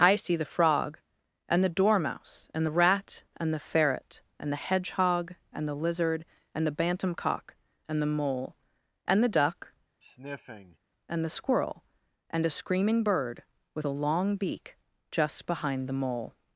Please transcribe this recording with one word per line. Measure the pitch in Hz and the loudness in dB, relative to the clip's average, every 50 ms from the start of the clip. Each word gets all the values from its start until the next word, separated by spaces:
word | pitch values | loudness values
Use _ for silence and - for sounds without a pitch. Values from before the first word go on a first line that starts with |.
I | 170 185 202 | 6 6 4
see | 202 - - 175 | 4 2 -2 0
the | 156 156 | 0 -2
Frog, | - - - 170 160 151 139 135 151 156 - _ _ _ _ _ _ _ _ _ | -4 2 4 4 4 4 2 0 -4 -8 -14 _ _ _ _ _ _ _ _ _
and | - 165 180 185 | 0 2 2 2
the | 185 165 | 2 2
Dormouse, | - 190 208 220 190 156 127 - - - - - - - - - | 2 4 4 4 4 2 -2 -4 -8 -12 -16 -16 -16 -16 -8 -4
and | 160 | -2
the | 160 156 | -2 0
Rat | 151 170 175 175 196 202 - - - - _ _ _ | 4 4 4 4 4 2 -2 -10 -16 -16 _ _ _
and | - 165 160 | -4 -2 -2
the | 156 151 | -2 -4
Ferret, | - - - 165 156 143 131 - _ _ - - _ _ _ _ | -6 0 2 4 4 4 2 -2 _ _ -20 -20 _ _ _ _
and | - 147 | -4 -4
the | 143 147 | -4 -4
Hedgehog, | - - 190 190 180 - - - 185 180 175 175 175 175 180 _ _ _ | -2 -2 -2 -2 -2 -4 -2 0 2 2 2 0 -2 -6 -14 _ _ _
and | - - 151 | -8 -6 -4
the | 151 147 | -4 -4
Lizard, | 143 156 170 170 170 170 165 160 160 160 _ _ _ _ _ _ | -2 -2 -2 0 0 0 0 0 -2 -6 _ _ _ _ _ _
and | - 160 | -2 -2
the | 156 | -2
Bantam | 147 - 165 175 180 185 - 185 170 | 0 0 0 0 0 0 -2 -4 -4
Cock, | - - 156 - - _ - _ _ _ _ _ _ _ - | -2 -2 -2 -2 -2 _ -18 _ _ _ _ _ _ _ -4
and | 156 151 | -2 0
the | 151 151 | 0 0
Mole, | 151 151 147 139 135 127 131 - - _ _ _ _ _ _ _ _ _ _ | 0 0 0 -2 -2 -4 -6 -8 -12 _ _ _ _ _ _ _ _ _ _
and | - 190 208 233 | 0 2 2 2
the | 240 196 | 2 4
Duck, | 165 143 160 - _ - - _ _ _ _ _ _ _ - - 127 131 143 147 139 _ - 113 104 98 90 85 _ _ _ _ _ _ - | 2 2 2 0 _ -20 -20 _ _ _ _ _ _ _ -20 -20 -14 -10 -10 -10 -10 _ -16 -16 -16 -18 -20 -20 _ _ _ _ _ _ -6
and | 170 165 160 | -4 -4 -4
the | 160 | -4
Squirrel, | - - - - 254 185 - - - - _ _ _ _ _ _ _ _ _ _ | -6 -6 -2 0 2 2 2 -2 -6 -12 _ _ _ _ _ _ _ _ _ _
and | - 165 165 | -2 0 0
a | 160 | 0
screaming | - - - - 185 185 196 214 226 233 | 0 -2 -4 -2 0 0 2 2 2 2
bird, | 214 208 190 156 131 120 120 - - _ _ _ _ _ _ | 2 2 2 2 0 -2 -6 -10 -16 _ _ _ _ _ _
with | 156 147 | -4 -2
a | 143 139 143 | -2 -2 0
long | 147 147 156 175 190 202 202 | 0 0 2 2 2 0 0
beak, | 185 202 170 113 - _ - - _ _ _ _ _ _ _ | 0 -2 -4 -4 -6 _ -20 -20 _ _ _ _ _ _ _
just | - - 151 147 - - - - | 0 0 0 0 0 -8 -4 -4
behind | 175 - - 143 135 131 131 127 | -4 -2 -2 -2 -2 -2 -2 -4
the | 135 | -2
Mole. | 135 135 131 123 120 113 - _ _ _ _ _ | -2 -2 -2 -2 -4 -6 -10 _ _ _ _ _